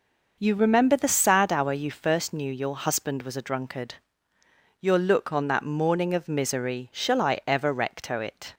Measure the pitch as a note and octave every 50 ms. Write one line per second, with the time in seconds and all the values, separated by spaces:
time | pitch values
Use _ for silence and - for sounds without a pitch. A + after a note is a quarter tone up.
0 | _ _ _ _ _ _ _ _ G3+ G#3+ G#3 G3 A3 A3 A3 A#3 B3+ C4 C#4+ C#4
1 | - C4+ - - - G#3+ F#3+ F#3+ G3+ G3 F3 D3 C#3 C#3 C#3 C#3+ D3 D3 - -
2 | - D#3+ D#3 E3 - - - D#3 C#3+ C3+ C3 B2+ C#3 C#3 C#3 C3+ - D#3 D3+ -
3 | _ D3+ C#3 C3+ B2 C3 B2 C3+ - - C3+ C3 C3 B2+ - C3+ B2 A#2+ - -
4 | _ _ _ _ _ _ _ _ _ _ _ _ _ _ _ _ - F#3+ F#3 F3+
5 | F3+ F#3 G3 - - - D3+ D3 C#3+ C#3+ C3+ B2+ - D3 D3 D3+ D#3 E3 E3+ F3
6 | F3 F3 F3+ F3 - - D3+ C#3+ C3+ - - B2+ B2 B2+ B2+ B2 B2+ - - -
7 | - - B3+ C4 F#3+ C#3+ C3 - _ - C#3 C3+ C#3 D3 C#3 B2 A#2 - _ -
8 | - - B2+ A2+ A2 G#2 _ _ - - -